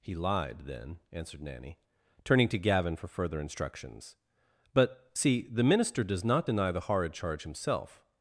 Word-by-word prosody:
"He 95 Hz, -, -9 dB
lied, 95 Hz, +2 st, -2 dB
then," 70 Hz, +5 st, -12 dB
answered 80 Hz, -3 st, -11 dB
Nanny 70 Hz, -3 st, -12 dB, 0.5 s
turning 125 Hz, -4 st, +6 dB
to 115 Hz, -, -1 dB
Gavin 95 Hz, -4 st, +2 dB
for -, -, -10 dB
further 85 Hz, -4 st, -4 dB
instructions. 75 Hz, -, -9 dB, 0.6 s
"But, 130 Hz, 0 st, +2 dB
see, 130 Hz, -5 st, +2 dB
the 120 Hz, 0 st, 0 dB
minister 200 Hz, -, +4 dB
does 95 Hz, -2 st, -4 dB
not 120 Hz, +8 st, +2 dB
deny 100 Hz, -7 st, +1 dB
the 90 Hz, 0 st, -3 dB
horrid 90 Hz, -4 st, -1 dB
charge -, -, -6 dB
himself." -, -, -5 dB
95 Hz, 160 wpm, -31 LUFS, 80-120 Hz, 0.6 s, turning